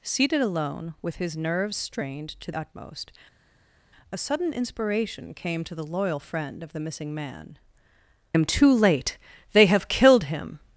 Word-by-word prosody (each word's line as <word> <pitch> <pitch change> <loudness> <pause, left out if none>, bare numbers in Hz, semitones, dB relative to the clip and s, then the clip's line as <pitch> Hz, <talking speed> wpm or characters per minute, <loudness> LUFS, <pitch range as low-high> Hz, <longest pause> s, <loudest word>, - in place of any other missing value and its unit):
Seated 280 +2 +1
alone, 165 - -4
with 170 - -6
his 170 -3 -5
nerves 180 +6 -2
strained 145 +3 -7
to - - -10
utmost, 160 -1 -10 1.0
a - - -7
sudden 315 +3 -2
inspiration 225 -4 -4
came 165 -2 -5
to 175 - -11
the 160 -2 -8
loyal 175 -2 -3
friend 155 +1 -8
of 165 -1 -14
the 155 - -7
missing 155 -1 -8
man. 140 - -11 0.7
"am 160 -1 +4
too 270 - +6
late. 195 - +3 0.4
They 210 -1 +10
have 200 0 +3
killed 255 -5 +7
him!" 155 0 -8
165 Hz, 150 wpm, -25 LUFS, 155-215 Hz, 1.0 s, They